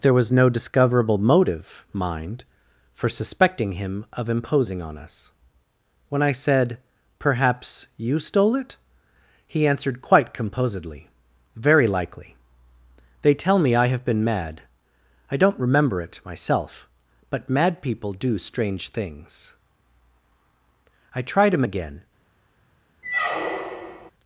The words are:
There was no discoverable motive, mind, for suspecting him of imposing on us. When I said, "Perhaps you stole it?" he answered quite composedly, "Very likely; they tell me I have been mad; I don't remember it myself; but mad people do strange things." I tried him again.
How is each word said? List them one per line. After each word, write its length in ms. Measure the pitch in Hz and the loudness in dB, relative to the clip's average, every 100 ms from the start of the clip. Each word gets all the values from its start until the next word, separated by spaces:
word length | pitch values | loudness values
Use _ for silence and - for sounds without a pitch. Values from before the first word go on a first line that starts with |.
There 120 | 143 | 6
was 180 | 127 110 | 4 4
no 180 | 127 127 | 4 4
discoverable 680 | 120 - 135 127 123 113 104 | 2 0 2 4 4 2 2
motive, 680 | 107 165 165 82 - - _ | 4 4 2 -2 -10 -20 _
mind, 500 | 101 90 80 82 123 - _ _ _ _ | -6 -4 -4 -8 -12 -14 _ _ _ _
for 160 | _ 113 | _ -4
suspecting 680 | - 110 - 185 - 104 | -4 -8 0 0 2 -6
him 320 | 90 98 98 107 | -4 -6 -8 -10
of 160 | - 113 | -8 -4
imposing 520 | 117 117 147 107 92 | -4 0 0 0 -4
on 160 | 80 76 | -10 -12
us. 340 | 76 - - _ _ _ _ _ _ _ _ | -16 -20 -20 _ _ _ _ _ _ _ _
When 140 | 143 | 0
I 80 | 143 | 0
said, 480 | 131 - 135 120 113 _ _ _ _ | 0 2 2 2 -4 _ _ _ _
"Perhaps 640 | 147 120 131 127 - - - - | 0 2 2 0 -8 -16 -18 -8
you 200 | 117 151 | -4 -4
stole 380 | - 202 208 | 0 2 2
it?" 220 | 262 262 - _ _ _ _ _ _ _ | 0 -6 -16 _ _ _ _ _ _ _
he 200 | 156 147 | 0 2
answered 340 | 139 139 123 | 2 -4 -6
quite 320 | - 180 120 | 4 4 4
composedly, 760 | - 110 - 127 98 80 73 - _ _ _ _ | -6 -6 -2 -4 -4 -10 -14 -20 _ _ _ _
"Very 300 | 113 131 156 | -2 4 6
likely; 520 | 113 95 90 - - _ _ _ _ _ _ _ _ _ | 4 0 -4 -10 -20 _ _ _ _ _ _ _ _ _
they 140 | 147 | 2
tell 240 | 143 180 196 | 2 2 2
me 160 | 139 | 4
I 120 | 120 123 | 4 2
have 160 | 127 | 0
been 200 | 127 110 | -2 0
mad; 400 | 113 104 80 78 _ _ _ _ _ _ _ | 0 -2 -4 -12 _ _ _ _ _ _ _
I 80 | 139 | 2
don't 220 | 196 196 | 2 2
remember 420 | 123 143 147 92 | 0 2 2 -2
it 180 | 85 - | -6 -12
myself; 640 | 92 82 - 123 76 - - _ _ _ _ | -14 -10 -2 -2 -4 -16 -20 _ _ _ _
but 200 | - - | -10 -2
mad 340 | 131 175 170 | 0 0 -2
people 280 | 131 110 104 | -6 -6 -8
do 280 | 95 131 104 | -6 -4 -4
strange 500 | - - 104 95 - | -6 -4 -4 -4 -8
things." 640 | - 95 73 80 - - _ _ _ _ _ _ _ _ _ _ _ _ _ _ _ _ | -8 -8 -12 -20 -20 -20 _ _ _ _ _ _ _ _ _ _ _ _ _ _ _ _
I 80 | 127 | -10
tried 320 | 127 196 202 | -2 2 4
him 100 | 170 | 2
again. 440 | 120 92 78 73 _ _ _ _ _ _ _ _ _ _ - 698 - - - - - - - - - _ | 0 -2 -8 -14 _ _ _ _ _ _ _ _ _ _ -8 -4 -4 -4 -6 -8 -10 -12 -14 -18 -20 _